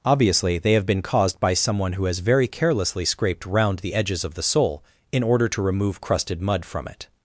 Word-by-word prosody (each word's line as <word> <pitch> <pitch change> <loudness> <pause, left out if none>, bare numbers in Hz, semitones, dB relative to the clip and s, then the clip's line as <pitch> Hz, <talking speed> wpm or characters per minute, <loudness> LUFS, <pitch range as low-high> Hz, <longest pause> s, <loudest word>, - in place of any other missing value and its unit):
Obviously 95 -10 +3
they 110 +6 +2
have 110 -3 +3
been 95 -1 0
caused 95 0 0
by 90 - +2
someone 95 -1 0
who 95 +1 -3
has 90 -1 -2
very 125 +7 +3
carelessly 155 - -1
scraped - - -1
round 100 -1 +1
the - - -7
edges 100 -5 -1
of - - -7
the - - -9
sole 75 - +1 0.3
in 130 - +1
order 120 0 +2
to 105 - -4
remove 95 0 -2
crusted 85 - -2
mud 95 -3 -2
from - - -8
it. - - -15
100 Hz, 215 wpm, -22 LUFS, 95-110 Hz, 0.3 s, Obviously